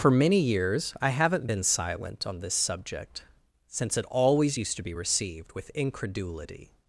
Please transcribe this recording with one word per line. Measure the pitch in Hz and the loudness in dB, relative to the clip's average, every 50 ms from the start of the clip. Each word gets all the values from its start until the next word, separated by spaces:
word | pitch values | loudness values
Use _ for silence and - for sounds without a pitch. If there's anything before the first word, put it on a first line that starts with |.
For | - 143 | 6 6
many | 127 127 143 170 202 202 | 6 6 6 6 6 4
years | 156 123 107 92 90 92 101 147 - - - - | 4 4 2 2 2 2 0 0 -2 -6 -6 -2
I | - 135 | -2 0
haven't | 127 135 160 165 180 165 127 | 2 2 2 2 2 0 -2
been | 113 110 98 92 | -2 -2 0 0
silent | - - - 85 87 85 85 90 92 101 - - | 0 0 0 -2 -4 -4 -6 -8 -10 -10 -8 -8
on | 104 95 87 | -8 -8 -8
this | 95 90 - | -6 -4 -2
subject; | - - - 90 90 95 - - 73 85 _ - - - _ _ _ _ _ _ _ _ | -2 -2 -2 -4 -6 -6 -10 -10 -10 -10 _ -16 -18 -18 _ _ _ _ _ _ _ _
since | _ - - 123 107 - | _ -6 -4 -4 -2 -2
it | 123 107 | -4 -4
always | - - 127 127 131 147 147 151 143 139 | -2 0 4 6 6 6 6 4 2 0
used | 123 104 - - | -2 -4 -4 -6
to | - 98 | -6 -6
be | 90 | -8
received | 85 85 87 - - - 110 92 82 80 80 - - | -8 -6 -4 -2 -2 -2 -2 -4 -8 -12 -14 -12 -12
with | 95 - - | -12 -12 -8
incredulity. | - 151 135 135 - - - 101 95 104 95 87 82 78 76 - 87 - - - _ _ _ | -6 -4 -4 -4 -4 -6 -8 -6 -4 -6 -6 -6 -8 -10 -10 -12 -14 -16 -18 -20 _ _ _